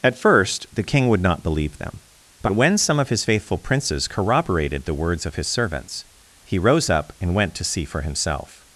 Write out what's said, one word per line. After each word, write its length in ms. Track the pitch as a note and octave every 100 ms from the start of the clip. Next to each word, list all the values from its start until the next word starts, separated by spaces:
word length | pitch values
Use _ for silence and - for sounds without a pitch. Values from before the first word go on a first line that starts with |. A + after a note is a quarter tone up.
At 140 | B2+ B2+
first 500 | G#3+ C3+ F#2+ - -
the 100 | -
king 240 | G2+ C#3+ B2
would 120 | G#2
not 220 | F#2 E2+
believe 340 | E2+ D#2 D2+ -
them, 240 | - - _ _ _ _
but 140 | A2
when 220 | G#2 D3 G#3
some 220 | - D3
of 100 | C3+
his 160 | A#2
faithful 360 | - G#2+ - F#2
princes 500 | - C3 - C#2+ -
corroborated 760 | - G2 C3+ - F2 C#2+ C#2+
the 100 | C#2
words 320 | D2 E2 F2 -
of 80 |
his 120 | - D#2
servants, 580 | - A2+ C#2 - - - - _ _
he 140 | - F#2+
rose 300 | G2+ D#3 -
up 240 | D#2+ C#2+ -
and 140 | F2+
went 200 | F#2+ F#2+
to 100 | -
see 200 | - -
for 180 | D2 D#2+
himself. 600 | D2 C#2+ F2 C#2 - - _